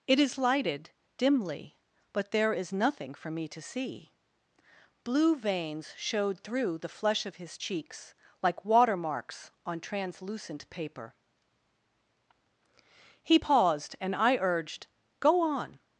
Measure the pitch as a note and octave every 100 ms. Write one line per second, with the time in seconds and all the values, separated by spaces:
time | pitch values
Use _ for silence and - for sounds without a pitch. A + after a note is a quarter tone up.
0 | - C4 C#4 - B3+ C#4 G3 C#3+ D#3+ _
1 | _ - B3+ C#4+ F3+ D3 - _ _ _
2 | _ G#3 G3 G#3+ A3 F#3 F3 F#3+ A#3+ C#4+
3 | C3 C#3 D#3+ D#3+ D#3 - - B3+ C4 A#2+
4 | D#3 _ _ _ _ _ _ - _ _
5 | - C4+ D#4+ D4+ G#3+ F#3 D#3 D3+ - -
6 | - G#3+ G3+ F#3+ - B3 A3 E3 E3 -
7 | G#3+ G#3+ G3+ - E3+ - - F3+ - -
8 | - _ _ _ F3+ F3 G3+ A3+ A#3+ F#3
9 | E3 C3+ - - - _ - E3+ - G3+
10 | F#3 F3 F#3 G#3+ - D3 - - D3+ -
11 | A2+ _ _ _ _ _ _ _ _ _
12 | _ _ _ _ _ _ _ _ _ _
13 | - _ - D#4+ - C4+ F3+ D3+ - -
14 | F#3+ E3 A3+ C4 F#3 E3+ D3+ - - _
15 | _ _ C#4+ F4 D#4+ C#4 C3+ C#3 _